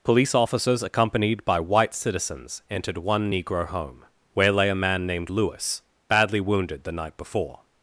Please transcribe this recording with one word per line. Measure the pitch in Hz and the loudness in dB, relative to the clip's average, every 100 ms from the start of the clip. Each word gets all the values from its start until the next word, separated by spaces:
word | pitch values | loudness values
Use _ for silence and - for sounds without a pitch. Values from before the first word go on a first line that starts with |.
Police | - 117 135 | 6 4 4
officers | 123 117 120 - 123 | 2 2 0 0 0
accompanied | 98 - 113 110 107 110 | 0 2 2 2 0 0
by | - 85 | 0 0
white | 85 104 113 | 2 2 2
citizens, | - 120 92 - 69 62 - _ | -2 -4 -4 -6 -8 -12 -16 _
entered | 98 - 85 | -6 -6 -6
one | 87 107 104 | -2 0 0
Negro | 95 82 90 82 | -2 -2 -4 -2
home, | 90 73 60 - _ _ | -6 -8 -12 -20 _ _
where | - 98 | 2 4
lay | 101 101 | 4 2
a | |
man | 95 95 92 90 | 2 0 0 -2
named | 87 87 | -4 -2
Lewis, | 98 95 - - - _ _ _ | -2 -2 -2 -6 -6 _ _ _
badly | 107 107 104 | 2 4 0
wounded | 98 101 87 71 | 0 0 0 -6
the | - | -8
night | 85 80 - | -6 -8 -10
before. | - 107 76 62 _ _ | -6 -4 -4 -10 _ _